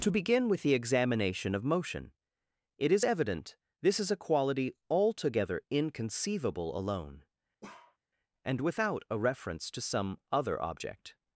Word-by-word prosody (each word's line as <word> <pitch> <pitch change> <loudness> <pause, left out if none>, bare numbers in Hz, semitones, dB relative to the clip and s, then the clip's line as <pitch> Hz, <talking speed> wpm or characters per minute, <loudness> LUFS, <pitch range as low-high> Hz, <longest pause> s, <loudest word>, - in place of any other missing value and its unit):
To 210 - +4
begin 230 +4 +3
with 190 -5 +1
the 145 - +5
examination 115 -6 +2
of 100 - -1
motion; 145 - -2 0.7
it 145 - +2
is 200 +2 +6
evident 235 - 0 0.2
this 200 +2 +4
is 205 - -1
a 205 - +2
quality 140 -6 +1 0.2
altogether 190 -3 +2
inconceivable 140 - -2
alone, 90 -8 -5 1.2
and 130 0 -2
without 195 +8 0
a 110 - -1
reference 110 - -2
to - - -5
some 95 -1 -2
other - - +1
object. - - -8
135 Hz, 130 wpm, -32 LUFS, -, 1.2 s, is